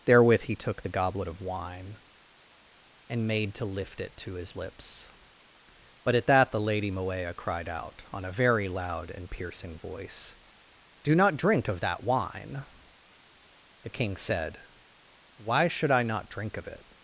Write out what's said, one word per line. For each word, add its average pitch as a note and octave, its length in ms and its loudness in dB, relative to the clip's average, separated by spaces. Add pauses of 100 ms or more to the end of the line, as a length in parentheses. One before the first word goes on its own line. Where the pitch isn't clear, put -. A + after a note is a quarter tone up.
Therewith A#2 380 8
he A2 120 -4
took - 260 -4
the - 80 -8
goblet F#2 380 -2
of F2 140 -10
wine F#2 560 -8 (1120)
and A#2 180 -2
made G#2+ 280 0
to - 100 -4
lift F#2+ 360 -6
it F#2+ 160 -8
to - 160 -10
his F2+ 220 -6
lips. - 540 -6 (960)
But A#2+ 120 2
at A#2 120 2
that C3+ 260 8
the A2 80 -2
Lady G#2 300 0
Moeya F#2 440 -4
cried E2+ 340 -4
out, - 440 -8
on F#2+ 120 -6
a F#2 80 -6
very A2 360 2
loud F2 420 -4
and F2 200 -12
piercing F2 460 -8
voice, F2+ 600 -8 (680)
"Do D3 120 4
not F3+ 220 6
drink E3 320 2
of F2+ 120 -2
that F2+ 220 -2
wine!" A#2+ 600 -2 (1160)
The A2 80 -10
King G2+ 260 -4
said, E2+ 440 -2 (760)
"Why A#2+ 320 0
should D3+ 220 0
I B2+ 120 6
not A2+ 280 -2
drink G#2+ 260 -6
of - 100 -8
it?" - 200 -14 (180)